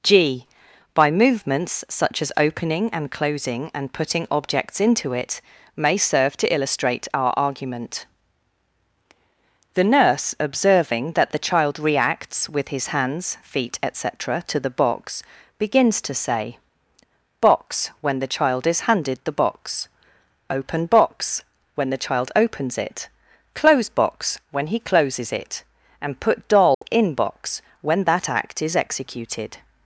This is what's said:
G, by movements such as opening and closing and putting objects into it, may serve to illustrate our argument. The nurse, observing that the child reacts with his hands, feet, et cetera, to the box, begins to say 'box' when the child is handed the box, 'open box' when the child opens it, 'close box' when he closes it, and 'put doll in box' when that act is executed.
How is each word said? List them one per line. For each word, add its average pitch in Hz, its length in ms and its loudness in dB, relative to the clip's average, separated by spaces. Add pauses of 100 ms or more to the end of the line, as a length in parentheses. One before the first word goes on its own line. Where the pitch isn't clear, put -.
G, 147 440 4 (480)
by 151 160 6
movements 175 760 2
such - 360 -2
as 143 120 -4
opening 160 540 0
and 151 220 -6
closing 147 600 -4
and 139 220 -8
putting 165 380 -4
objects - 500 -2
into 214 320 2
it, - 280 -6 (340)
may 151 200 0
serve 139 420 0
to - 160 0
illustrate 135 600 -2
our 131 240 0
argument. 131 720 -6 (1700)
The 185 80 4
nurse, 196 560 4
observing 151 760 2
that 156 180 2
the 151 80 -4
child 156 380 0
reacts 151 720 -2
with 147 200 -4
his 135 180 -6
hands, 143 560 -4
feet, - 400 -6
et - 120 -6
cetera, - 520 -6
to - 120 -4
the 131 120 -4
box, - 500 -2 (380)
begins 233 420 4
to - 140 -8
say 117 420 -4 (840)
'box' - 520 2 (100)
when 139 160 -2
the 131 160 -4
child 127 320 0
is 165 160 2
handed 160 420 0
the - 80 -4
box, - 560 -2 (600)
'open 160 380 -4
box' - 560 2 (320)
when 135 160 -2
the 131 120 -4
child 127 320 -2
opens 170 440 0
it, - 300 -10 (440)
'close 294 340 4
box' - 520 -2 (100)
when 143 180 -4
he 208 120 -2
closes 139 520 0
it, - 320 -8 (380)
and 143 180 -8
'put - 280 -2
doll 180 420 6
in 214 240 2
box' - 480 -4 (200)
when 165 240 0
that 165 220 2
act - 360 -4
is 160 120 -4
executed. - 840 -6 (260)